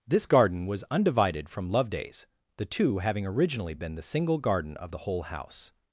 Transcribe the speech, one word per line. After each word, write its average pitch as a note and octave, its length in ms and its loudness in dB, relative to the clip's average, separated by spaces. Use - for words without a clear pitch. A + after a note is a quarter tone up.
This E3+ 180 4
garden F2+ 400 6
was G2 260 -4
undivided A2+ 560 2
from F2+ 220 -6
Loveday's, A2 560 -2
the G#2+ 80 -4
two C3 320 0
having G2+ 280 -2
originally G#2+ 480 0
been D#2+ 220 -8
the D#2+ 60 -6
single D#3+ 360 0
garden F#2 400 0
of F2 160 -12
the D#2+ 80 -10
whole F2+ 240 -4
house. - 480 -10